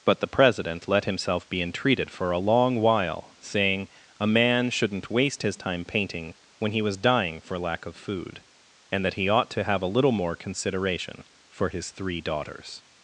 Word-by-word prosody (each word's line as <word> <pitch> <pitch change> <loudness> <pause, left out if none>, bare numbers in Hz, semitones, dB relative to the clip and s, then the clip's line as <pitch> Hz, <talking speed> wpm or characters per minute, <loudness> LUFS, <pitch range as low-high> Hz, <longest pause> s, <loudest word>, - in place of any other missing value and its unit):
But - - +4
the - - -1
president 85 +1 +3
let 100 +1 +3
himself 90 -3 -2
be 90 -2 -2
entreated 115 +9 +1
for 90 -1 -3
a 85 - 0
long 120 +6 +4
while, 110 -7 +1
saying 95 -1 0 0.3
a 105 - 0
man 120 +2 +5
shouldn't 105 -5 -2
waste 130 +5 +1
his 105 -4 -2
time 90 -2 -5
painting 85 -3 -3 0.2
when 110 -1 -2
he 110 0 0
was 105 -2 -1
dying 95 -7 +2
for 90 - -7
lack 85 -1 -5
of - - -11
food, - - -9 0.5
and 95 0 0
that 95 - 0
he 95 -2 0
ought 105 - +3
to 105 - -2
have 100 -1 0
a 90 - -1
little 130 +9 +4
more 90 -7 -1
consideration 95 -1 -4 0.3
for - - -2
his - - -7
three 90 -4 -6
daughters! 75 -2 -7
95 Hz, 190 wpm, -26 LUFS, 90-110 Hz, 0.5 s, man